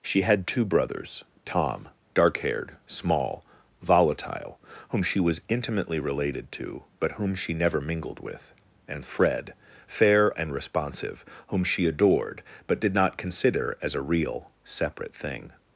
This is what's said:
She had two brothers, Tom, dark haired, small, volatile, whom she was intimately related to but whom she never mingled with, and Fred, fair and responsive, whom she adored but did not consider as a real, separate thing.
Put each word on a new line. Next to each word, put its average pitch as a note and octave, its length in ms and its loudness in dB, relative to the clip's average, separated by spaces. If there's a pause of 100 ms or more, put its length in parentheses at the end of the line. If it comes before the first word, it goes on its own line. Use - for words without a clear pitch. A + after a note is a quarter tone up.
She - 200 0
had G2 260 2
two A#2+ 180 0
brothers, D2+ 580 -2 (220)
Tom, C#2+ 440 -2 (240)
dark E2+ 240 4
haired, A#1 380 -4 (120)
small, D2+ 580 0 (360)
volatile, - 760 2 (300)
whom G2+ 140 0
she - 160 0
was E2+ 280 2
intimately A2 520 -2
related C#2+ 540 -4
to - 320 -10 (140)
but D#2+ 140 -2
whom G2 220 -2
she - 180 -4
never D#2+ 280 0
mingled D#2 380 -6
with, - 340 -14 (340)
and D2 180 -10
Fred, C#2 480 0 (340)
fair G#2 500 6
and D#2 160 -4
responsive, C#2 720 -4 (220)
whom F#2 160 0
she F2 220 0
adored D#2+ 580 2 (240)
but F2+ 120 0
did G2+ 140 0
not F#2+ 240 2
consider F2 640 0
as D2 140 -4
a C#2+ 60 -2
real, C#2+ 500 -2 (120)
separate - 520 -4
thing. A#1+ 360 -10 (240)